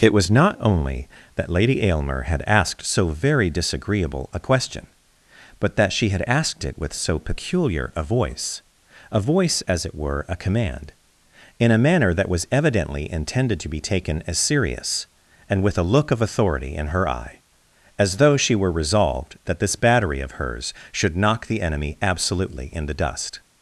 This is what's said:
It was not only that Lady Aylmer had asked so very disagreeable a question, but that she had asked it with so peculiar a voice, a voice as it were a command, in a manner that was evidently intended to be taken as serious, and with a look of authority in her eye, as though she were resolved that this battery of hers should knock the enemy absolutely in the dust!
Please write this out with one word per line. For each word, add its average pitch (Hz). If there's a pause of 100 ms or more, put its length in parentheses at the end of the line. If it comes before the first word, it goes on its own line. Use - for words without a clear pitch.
It 107
was 98
not 151
only 71 (280)
that -
Lady 110
Aylmer 69
had 73
asked 104
so 90
very 101
disagreeable 80
a -
question, - (720)
but -
that 104
she 113
had 95
asked 139
it 67
with 78
so -
peculiar 101
a 80
voice, 101 (500)
a 110
voice 160
as 87
it 92
were 71
a 85
command, 80 (680)
in 117
a 110
manner 131
that 92
was 87
evidently 95
intended 92
to -
be 78
taken 85
as 85
serious, - (420)
and 95
with 101
a 87
look 147
of 117
authority 76
in 76
her 90
eye, 60 (580)
as 98
though 143
she -
were 98
resolved 78
that 87
this 101
battery 110
of 65
hers 60 (180)
should 85
knock 107
the 110
enemy 73
absolutely 90
in 78
the 73
dust! - (220)